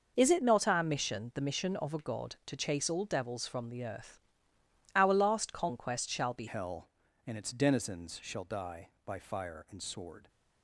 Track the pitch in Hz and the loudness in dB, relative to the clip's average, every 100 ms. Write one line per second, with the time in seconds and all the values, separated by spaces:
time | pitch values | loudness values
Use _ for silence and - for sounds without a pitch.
0 | _ - 262 349 247 208 - 175 165 143 | _ 4 6 6 6 4 6 2 2 0
1 | - 101 120 - 139 - 185 190 143 156 | -2 -4 -6 -4 -2 0 -2 -2 -4 -4
2 | - 113 120 - - 135 - 147 - 170 | -4 -6 -6 -10 -12 -6 -2 0 0 -2
3 | 208 147 120 120 - 127 117 123 120 110 | 0 -2 -2 -6 -6 -6 -6 -6 -6 -8
4 | - - _ _ _ _ _ _ _ 196 | -14 -20 _ _ _ _ _ _ _ 6
5 | 190 196 202 220 - - - 120 - 123 | 6 8 6 4 -2 -2 -4 -4 -4 -4
6 | - - 123 123 110 110 90 85 - _ | -4 -2 -2 -2 -6 -6 -6 -8 -12 _
7 | _ _ - 110 - 123 143 131 - 87 | _ _ -10 -8 -8 4 6 6 0 -8
8 | 85 - - 110 90 104 90 85 - _ | -10 -12 -8 -10 -6 -6 -6 -10 -16 _
9 | - 95 - 101 90 80 - 98 - - | -8 -8 -6 -6 -6 -10 -14 -12 -10 -8
10 | 87 90 - _ _ _ | -10 -14 -20 _ _ _